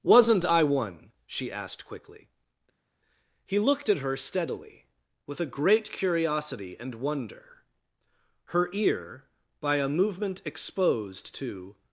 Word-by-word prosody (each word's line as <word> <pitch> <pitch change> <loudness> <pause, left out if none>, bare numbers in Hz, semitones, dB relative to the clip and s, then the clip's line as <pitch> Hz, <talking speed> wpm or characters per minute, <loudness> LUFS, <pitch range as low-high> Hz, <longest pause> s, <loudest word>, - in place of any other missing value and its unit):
"Wasn't 230 -6 +8
I 170 -2 +4
one!" 130 - -2 0.2
she - - -3
asked - - -7
quickly. - - -16 1.2
He 200 +1 0
looked 285 +5 +1
at 205 -8 +3
her 135 0 -3
steadily, 170 +5 -1 0.4
with 145 +3 -7
a 155 -8 -4
great 210 +9 +2
curiosity 150 - -1
and 125 -1 -8
wonder. 135 -3 -7 0.8
Her 175 0 0
ear, 195 -9 -2 0.3
by 145 -1 +1
a 140 -1 0
movement 190 +4 -1
exposed 110 - 0
to 100 -6 -8
150 Hz, 120 wpm, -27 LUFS, 135-190 Hz, 1.2 s, Wasn't